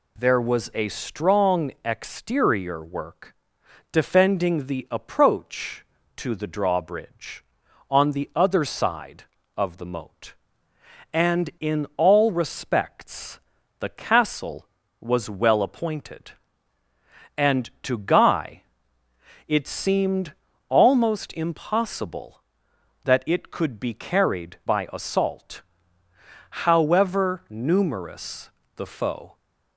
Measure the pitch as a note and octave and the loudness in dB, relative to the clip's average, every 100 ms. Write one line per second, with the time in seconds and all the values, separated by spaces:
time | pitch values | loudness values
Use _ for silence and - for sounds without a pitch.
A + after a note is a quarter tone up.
0 | _ - B2 B2+ A#2+ A#2+ - A2+ G#2+ - | _ 0 2 4 2 0 -2 -4 -4 -6
1 | - - E3 G3+ G3 F3+ C#3+ - A#2 A2+ | -12 -2 2 4 4 2 -2 -4 -6 -6
2 | - - - C4+ G#3 G#2+ F2 E2 E2 F2 | -8 -14 -6 0 2 0 -2 -8 -8 -8
3 | D#2+ _ - _ _ _ _ - _ D#3+ | -8 _ -20 _ _ _ _ -20 _ -2
4 | D3 F#3 F#3+ F#3+ F3 E3 C3+ C3 - A#2 | 4 4 4 2 0 -2 -2 -6 -4 -8
5 | - - C#4 G#2 - - - - _ _ | -6 4 4 4 -6 -12 -12 -12 _ _
6 | _ - C3 G2+ G2 F#2 F#2+ F2+ E2 E2+ | _ -8 -6 -4 -6 -2 2 0 -2 -10
7 | D#2 _ - - _ _ _ _ _ C#3 | -10 _ -18 -18 _ _ _ _ _ 2
8 | D3 C#3+ C#3 D#3+ F#3 F3 C#3+ - G2+ D#2+ | 2 0 -4 0 2 2 0 -2 -2 -2
9 | C#2 D#2 - _ _ - F#2+ F2 F2+ F2 | -14 -20 -20 _ _ -4 -4 -4 -8 -8
10 | D2+ _ - _ _ _ _ _ _ - | -10 _ -20 _ _ _ _ _ _ -20
11 | - D#3+ F3 F3 E3+ _ D#3 D3+ C#3+ - | -6 0 0 0 -2 _ -2 -2 -4 2
12 | E3+ G#3 A3 E3+ D#3+ - - D3 E2 - | 6 6 4 0 -4 -6 -2 -2 -2 -14
13 | - - - - _ _ _ _ G#2 - | -18 -16 -16 -18 _ _ _ _ -8 -8
14 | - A#3 A3 - E2+ D2 _ _ _ _ | 2 4 4 -6 -10 -10 _ _ _ _
15 | A#2 B2 A2 F#2+ A2+ A2 G2 - E3 D#3 | 0 0 0 0 4 4 0 -4 -6 -6
16 | - - - - _ _ _ _ _ _ | -10 -18 -18 -20 _ _ _ _ _ _
17 | _ - - - C#3+ C3 A#2 _ - A#2 | _ -20 -14 0 2 2 -2 _ -6 -4
18 | G2 E3 A3+ F2+ D2+ - _ _ _ _ | 4 6 6 2 -6 -16 _ _ _ _
19 | _ _ _ - - D3+ - - - G3 | _ _ _ -20 -2 -2 -2 -4 0 0
20 | F#3+ F#3+ F#3 - _ _ _ C3 A3 C4+ | 0 -2 -4 -12 _ _ _ 4 6 6
21 | A3+ G#3+ - - E3 D#3+ - A3 A3+ - | 2 -2 -8 -6 -6 -8 -4 -4 -4 -8
22 | F#2 E2 A1+ _ _ _ _ _ _ _ | -8 -8 -12 _ _ _ _ _ _ _
23 | B2+ C3 - E3+ - - D#3+ G#2+ B2 A2+ | 2 2 2 -4 -4 -4 -4 -2 -6 -6
24 | - F#3 F3+ F#2 E2+ - - G#2+ F#2 F#2 | -2 0 0 -2 -8 -10 -2 -2 -2 -10
25 | - G3 A#2 D2+ _ - _ _ _ _ | -4 -2 -2 -4 _ -20 _ _ _ _
26 | _ _ - - - - F3 E3 D3+ F3 | _ _ -20 -20 -16 -4 2 2 4 2
27 | G3 F#3+ F#3 F#3 _ A2 C3 F#3+ F#3 G#2+ | 2 0 -2 -4 _ -6 0 2 0 -2
28 | E2+ E2+ - - - _ _ - G2 - | -8 -12 -14 -14 -18 _ _ -10 -10 -4
29 | G#2+ - E2+ _ _ _ _ | -2 -2 -10 _ _ _ _